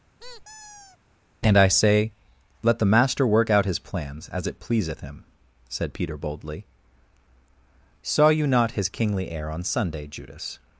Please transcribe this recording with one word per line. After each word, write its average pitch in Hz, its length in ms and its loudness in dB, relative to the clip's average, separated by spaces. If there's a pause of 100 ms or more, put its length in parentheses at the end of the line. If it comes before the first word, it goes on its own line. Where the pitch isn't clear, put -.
(1500)
"And 101 120 6
I 98 100 8
say 107 460 2 (480)
let 113 160 2
the 104 100 2
Master 123 400 4
work 110 220 2
out 101 160 4
his 92 120 -2
plans 76 520 -8
as 90 180 -4
it - 140 -8
pleaseth 90 400 -2
him," 71 260 -12 (440)
said - 260 -6
Peter 78 200 -4
boldly. 76 520 -8 (1400)
"Saw 151 260 2
you 156 180 2
not 123 260 2
his 98 180 -2
kingly 101 400 -2
air 78 200 -4
on 82 120 -4
Sunday, 80 440 -4
Judas? - 520 -14 (200)